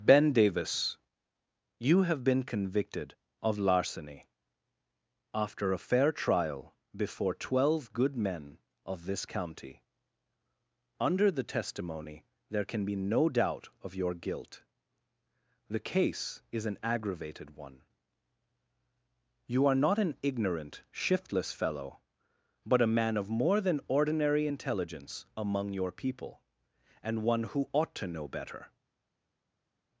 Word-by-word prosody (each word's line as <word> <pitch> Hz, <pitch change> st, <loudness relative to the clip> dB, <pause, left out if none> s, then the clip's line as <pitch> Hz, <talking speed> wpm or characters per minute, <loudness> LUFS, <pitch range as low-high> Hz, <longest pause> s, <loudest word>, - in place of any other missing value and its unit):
"Ben 145 Hz, +5 st, +9 dB
Davis, 105 Hz, -6 st, +3 dB, 0.8 s
you 160 Hz, +10 st, +6 dB
have 165 Hz, -7 st, 0 dB
been 130 Hz, 0 st, +4 dB
convicted 105 Hz, -5 st, -3 dB, 0.3 s
of 110 Hz, -2 st, +1 dB
larceny, 90 Hz, -7 st, 0 dB, 1.1 s
after 105 Hz, -2 st, -1 dB
a -, -, 0 dB
fair 130 Hz, -, +3 dB
trial 80 Hz, -, 0 dB, 0.2 s
before -, -, -2 dB
twelve 135 Hz, 0 st, +1 dB
good 135 Hz, +3 st, +1 dB
men 90 Hz, -, -3 dB, 0.3 s
of 90 Hz, -3 st, -7 dB
this 100 Hz, +1 st, -3 dB
county. 80 Hz, -6 st, -7 dB, 1.2 s
Under 200 Hz, +4 st, +4 dB
the 145 Hz, -9 st, -2 dB
testimony, 80 Hz, -7 st, -6 dB, 0.2 s
there 105 Hz, -1 st, -1 dB
can 110 Hz, 0 st, -3 dB
be 100 Hz, +1 st, -2 dB
no 100 Hz, +11 st, +3 dB
doubt 120 Hz, -5 st, 0 dB
of 95 Hz, -, -9 dB
your 90 Hz, -2 st, -1 dB
guilt. 85 Hz, -, -7 dB, 1.0 s
The -, -, -4 dB
case -, -, 0 dB
is 115 Hz, -1 st, -3 dB
an 105 Hz, -2 st, -3 dB
aggravated 95 Hz, -10 st, -4 dB
one. 70 Hz, -3 st, -15 dB, 1.6 s
You 130 Hz, +3 st, +3 dB
are 135 Hz, -1 st, +5 dB
not 155 Hz, +10 st, +4 dB
an 180 Hz, -9 st, +1 dB
ignorant, 95 Hz, -, -2 dB
shiftless -, -, 0 dB
fellow, 70 Hz, 0 st, -4 dB, 0.7 s
but 125 Hz, -1 st, +5 dB
a 115 Hz, -1 st, +4 dB
man 115 Hz, -1 st, +2 dB
of 100 Hz, -1 st, -2 dB
more 160 Hz, -, +3 dB
than 180 Hz, -7 st, +1 dB
ordinary 150 Hz, +1 st, +3 dB
intelligence 90 Hz, -, -4 dB
among 100 Hz, -2 st, -2 dB
your 95 Hz, -1 st, -2 dB
people, 130 Hz, +7 st, -6 dB, 0.6 s
and 110 Hz, 0 st, -2 dB
one 115 Hz, 0 st, +3 dB
who 140 Hz, +4 st, -2 dB
ought 155 Hz, +3 st, +1 dB
to 100 Hz, -, -4 dB
know 80 Hz, -4 st, -6 dB
better. -, -, -9 dB
110 Hz, 120 wpm, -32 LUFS, 90-135 Hz, 1.6 s, Ben